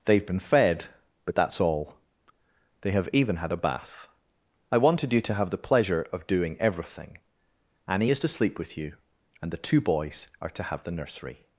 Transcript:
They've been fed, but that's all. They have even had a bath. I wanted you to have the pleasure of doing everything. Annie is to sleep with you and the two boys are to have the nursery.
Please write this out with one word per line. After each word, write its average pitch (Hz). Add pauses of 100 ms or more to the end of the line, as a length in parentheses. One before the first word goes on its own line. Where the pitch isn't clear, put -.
They've 104
been 92
fed, 95 (400)
but 87
that's -
all. 78 (840)
They 98
have 98
even 117
had 82
a 87
bath. - (640)
I 120
wanted 143
you 117
to 113
have 101
the 92
pleasure 92
of 90
doing 87
everything. 85 (680)
Annie 104
is 139
to -
sleep 107
with -
you 76 (500)
and 85
the 80
two -
boys 76 (120)
are 82
to -
have 76
the -
nursery. 69 (140)